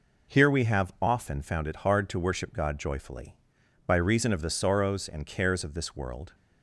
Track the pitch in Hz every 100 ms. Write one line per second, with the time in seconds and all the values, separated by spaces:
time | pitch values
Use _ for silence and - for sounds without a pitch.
0 | _ _ _ 139 143 139 113 101 90 -
1 | 101 120 - 71 71 85 76 - 95 101
2 | 98 92 87 87 78 - 76 73 78 69
3 | - 64 80 - _ _ _ _ - 87
4 | 87 113 117 92 82 - 95 101 98 98
5 | - 76 73 - 92 92 80 76 - -
6 | 64 62 - _ _ _